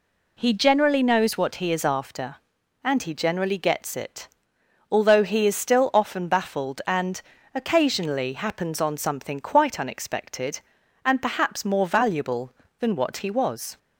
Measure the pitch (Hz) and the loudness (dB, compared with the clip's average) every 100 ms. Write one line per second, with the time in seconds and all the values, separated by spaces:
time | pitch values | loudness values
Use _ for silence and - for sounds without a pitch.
0 | _ _ _ _ 240 208 277 277 294 277 | _ _ _ _ 0 4 4 6 4 4
1 | 247 233 220 - 175 - 180 165 151 135 | 4 4 2 0 -2 -2 -2 0 0 0
2 | 135 - 131 - _ _ _ _ 247 277 | -4 -10 -10 -12 _ _ _ _ -2 -2
3 | 165 151 165 180 190 196 175 - - 127 | -2 -2 -2 0 -2 0 0 -2 -4 -10
4 | - - - _ _ _ _ _ _ 208 | -10 -14 -18 _ _ _ _ _ _ 2
5 | 208 214 185 214 208 196 - 247 262 214 | 6 6 4 2 2 0 2 2 4 2
6 | 202 190 175 180 - 147 135 139 - 185 | 0 -6 0 -2 -2 -6 -6 -6 -4 -2
7 | 185 190 - _ _ 269 - 330 285 - | -2 -6 -14 _ _ -10 0 2 4 0
8 | 165 139 127 139 214 - 170 160 156 151 | -2 -2 -4 -4 -8 -4 -6 -2 -2 -2
9 | 160 139 - 143 - 294 294 - 131 - | -4 -4 -8 -10 2 4 4 -2 -8 -6
10 | - 110 - - 131 - _ _ _ _ | -8 -8 -8 -8 -8 -8 _ _ _ _
11 | 262 262 254 - 311 - 202 196 180 214 | -2 0 -2 -2 -2 -2 -2 0 2 2
12 | 247 156 135 120 127 _ _ _ 233 165 | 2 0 -2 -4 -6 _ _ _ -2 0
13 | 127 - 196 220 214 113 - - _ | -2 -2 -4 -2 -2 -4 -12 -14 _